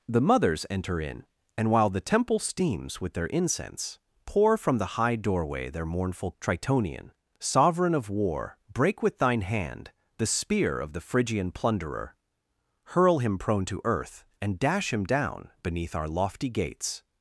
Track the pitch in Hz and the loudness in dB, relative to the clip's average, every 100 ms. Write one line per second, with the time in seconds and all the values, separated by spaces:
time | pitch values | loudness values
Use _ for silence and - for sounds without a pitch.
0 | - 117 147 247 117 78 - 98 90 87 | 2 2 6 4 4 0 -2 -4 -2 -2
1 | 73 60 - _ _ - 110 113 107 95 | -2 -8 -14 _ _ -2 4 4 4 0
2 | - 220 247 220 - - 180 87 67 - | 0 0 2 -2 -2 -2 -2 -2 -6 -8
3 | 90 87 85 160 180 - 71 - - - | -6 -4 -2 0 0 -2 -6 -10 -10 -12
4 | _ _ - 196 214 220 - 123 92 - | _ _ -2 4 4 4 2 2 0 0
5 | 117 117 104 92 76 69 64 80 80 87 | 0 2 0 0 0 -4 -6 -6 -4 -2
6 | 92 90 92 - - 90 - 135 92 64 | -2 -2 -6 -4 -2 -2 2 0 0 -6
7 | - _ _ _ - 135 156 170 180 156 | -14 _ _ _ 0 4 4 4 2 0
8 | 104 101 101 71 52 - _ 117 156 - | -2 -2 0 -2 -6 -12 _ 0 2 2
9 | 208 - 131 120 90 113 76 57 52 _ | -2 2 2 2 0 -2 -4 -8 -16 _
10 | _ - 113 - - 214 113 65 76 85 | _ -4 -2 -2 0 0 2 -2 -6 -8
11 | - 127 117 107 90 - 120 107 78 58 | -2 0 0 -2 -2 -2 -2 0 -4 -6
12 | 57 _ _ _ _ _ _ _ - 175 | -8 _ _ _ _ _ _ _ -4 4
13 | 180 160 117 95 - 104 92 90 113 92 | 4 4 2 0 0 0 0 -2 -2 -2
14 | 62 - _ _ 104 92 135 196 - 113 | -4 -14 _ _ -4 0 0 0 -2 -2
15 | 95 135 110 - - _ 92 85 85 85 | 0 0 0 -6 -16 _ -4 -4 -4 -4
16 | 78 80 98 - 135 110 80 - - - | -2 0 -2 -2 -4 -2 -4 -4 -10 -10
17 | _ _ | _ _